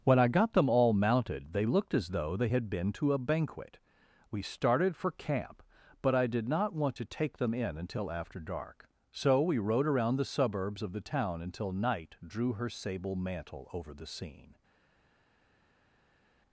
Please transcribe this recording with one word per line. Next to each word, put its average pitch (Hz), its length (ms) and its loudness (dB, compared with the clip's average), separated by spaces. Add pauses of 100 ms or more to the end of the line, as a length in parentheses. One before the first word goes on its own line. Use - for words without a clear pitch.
When 131 140 8
I 123 120 6
got 196 240 2
them 160 140 4
all 120 260 6
mounted 101 600 2
they 104 140 2
looked 175 260 0
as 101 140 0
though 85 280 -2
they 117 140 0
had 117 220 0
been 92 240 0
to 143 180 0
a 139 60 2
banquet. 156 640 -4 (500)
We 101 140 -4
started 147 520 2
for 180 140 -2
camp, - 540 -6 (400)
but 131 100 4
I 127 140 2
did 113 200 -2
not 185 240 0
want 151 240 0
to 117 100 -6
take - 320 -4
them 113 160 0
in 107 240 -2
until 90 340 -4
after 85 300 -6
dark, 80 480 -8 (200)
so 135 320 2
we 165 160 2
rode 113 300 2
around 127 300 2
the 135 80 0
suburbs 104 560 -2
of 98 100 -4
the 101 100 -6
town 98 400 -4
until 95 300 -4
night 95 540 -4
drew 117 280 -2
her 113 160 -6
sable 95 460 -6
mantle 90 560 -6
over 78 220 -8
the 73 140 -14
scene. 64 500 -14 (2000)